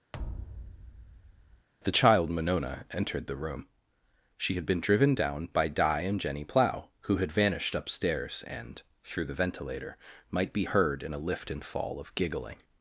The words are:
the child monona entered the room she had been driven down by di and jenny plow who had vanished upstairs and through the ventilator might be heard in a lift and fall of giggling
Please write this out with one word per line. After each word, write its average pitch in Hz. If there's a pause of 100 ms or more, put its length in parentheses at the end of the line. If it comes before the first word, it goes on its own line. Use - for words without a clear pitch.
(1800)
the 98
child 95
monona 82
entered 73
the 71
room 73 (720)
she -
had 87
been 90
driven 123
down 73
by 80
di 78
and 95
jenny 73
plow - (120)
who 98
had 90
vanished 101
upstairs 73
and 117 (240)
through -
the 71
ventilator 78 (340)
might 92
be 98
heard 78
in 76
a 71
lift 82
and 76
fall -
of -
giggling 73 (240)